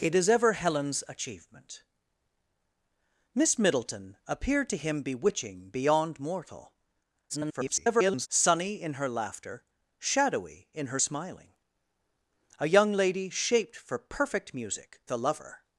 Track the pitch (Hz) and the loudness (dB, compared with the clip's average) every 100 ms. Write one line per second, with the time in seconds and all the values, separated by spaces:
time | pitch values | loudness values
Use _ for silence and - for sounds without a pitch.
0 | 165 180 180 233 233 190 170 147 143 135 | 4 4 6 6 4 4 0 2 -2 -4
1 | - 139 - 95 - 117 _ - _ _ | -6 -10 -10 -10 -16 -20 _ -20 _ _
2 | _ _ _ _ _ _ _ _ _ _ | _ _ _ _ _ _ _ _ _ _
3 | _ _ _ 240 311 - 196 143 107 107 | _ _ _ 0 2 4 4 2 -2 -12
4 | 95 98 - 147 - 285 269 190 156 151 | -12 -16 -8 -6 0 -2 -2 -4 -4 -4
5 | 139 127 190 196 107 92 95 127 139 156 | -4 0 0 0 -8 -12 -10 0 4 4
6 | 160 147 143 185 - 82 - _ _ _ | 2 -6 -6 -6 -8 -16 -18 _ _ _
7 | _ _ _ 147 151 - 131 - 240 226 | _ _ _ -6 -4 -4 -4 0 2 4
8 | 190 190 - - 180 165 190 208 165 135 | 4 2 -2 2 4 4 0 -4 -8 -4
9 | 139 117 104 - 95 117 _ _ _ _ | -2 -2 -4 -8 -14 -14 _ _ _ _
10 | - 269 277 135 85 78 _ 156 135 131 | -2 0 2 0 -6 -16 _ -8 -6 -2
11 | - 147 180 127 - _ _ _ _ _ | -2 -4 -8 -14 -20 _ _ _ _ _
12 | _ _ _ _ _ - 151 190 208 202 | _ _ _ _ _ -6 6 6 6 2
13 | 190 185 190 - - 233 - - - 123 | 2 0 -6 -4 2 0 0 -14 -8 -8
14 | _ - 285 202 - 127 107 - - - | _ -2 -2 -2 -6 -10 -8 -10 -12 -20
15 | - 123 127 151 - - _ | -8 -2 -2 -2 -8 -20 _